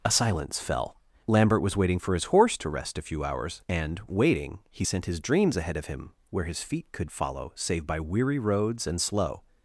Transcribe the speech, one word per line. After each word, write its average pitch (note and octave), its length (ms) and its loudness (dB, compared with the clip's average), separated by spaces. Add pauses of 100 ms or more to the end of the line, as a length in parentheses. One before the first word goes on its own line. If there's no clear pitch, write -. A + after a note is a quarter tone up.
A - 80 0
silence F2 480 0
fell. - 400 -4 (280)
Lambert A2 340 6
was G2 160 0
waiting F2+ 220 4
for F#2+ 140 0
his F2 120 0
horse A3 320 6
to - 120 -6
rest C#2 280 -6
a D2+ 40 -4
few D2+ 220 -6
hours, C#2 460 -6
and, E2 380 -2
waiting, F#2+ 520 2 (120)
he - 120 -6
sent F#2 260 -2
his E2+ 120 -4
dreams E3 380 2
ahead D#2+ 200 -2
of D2+ 100 -6
him C2 260 -10 (180)
where F#2 140 -2
his D#2+ 180 -6
feet - 300 -6
could D2+ 180 -6
follow C2+ 440 -6
save E2 320 -4
by D#2+ 140 -2
weary A#2+ 380 -2
roads G#2+ 480 0
and F2 140 -2
slow. F#2 420 -2 (220)